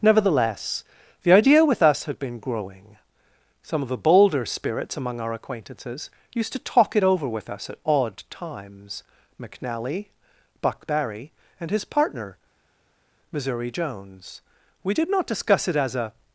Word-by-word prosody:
Nevertheless 195 Hz, -, +3 dB, 0.4 s
the 175 Hz, -, +7 dB
idea 275 Hz, +11 st, +9 dB
with 270 Hz, -, +3 dB
us 150 Hz, -2 st, +5 dB
had 145 Hz, -, -5 dB
been 120 Hz, -4 st, -7 dB
growing. 105 Hz, -3 st, -8 dB, 0.6 s
Some 155 Hz, -3 st, -3 dB
of 130 Hz, -, -8 dB
the 130 Hz, -, -2 dB
bolder 170 Hz, -3 st, +6 dB
spirits -, -, -4 dB
among 125 Hz, -2 st, -5 dB
our 115 Hz, 0 st, -4 dB
acquaintances 120 Hz, +3 st, -9 dB, 0.2 s
used 225 Hz, -2 st, -2 dB
to 265 Hz, -, -4 dB
talk 230 Hz, -3 st, +3 dB
it 210 Hz, -, +4 dB
over 185 Hz, -8 st, +3 dB
with 110 Hz, -2 st, -6 dB
us 100 Hz, 0 st, -8 dB
at -, -, -10 dB
odd 135 Hz, -9 st, +1 dB
times 100 Hz, 0 st, -11 dB, 0.4 s
McNally, 130 Hz, -, -6 dB, 0.6 s
Buck -, -, -2 dB
Barry, 145 Hz, -4 st, -3 dB, 0.3 s
and 170 Hz, 0 st, -7 dB
his 215 Hz, -1 st, -1 dB
partner, 115 Hz, -, -1 dB, 1.0 s
Missouri 125 Hz, -4 st, -4 dB
Jones. 100 Hz, -, -8 dB, 0.4 s
We 200 Hz, +2 st, 0 dB
did 325 Hz, +4 st, 0 dB
not 380 Hz, -3 st, +1 dB
discuss 205 Hz, -3 st, +2 dB
it 175 Hz, -4 st, -1 dB
as 130 Hz, -3 st, 0 dB
a 115 Hz, -2 st, -3 dB
135 Hz, 150 wpm, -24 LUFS, 115-190 Hz, 1.0 s, idea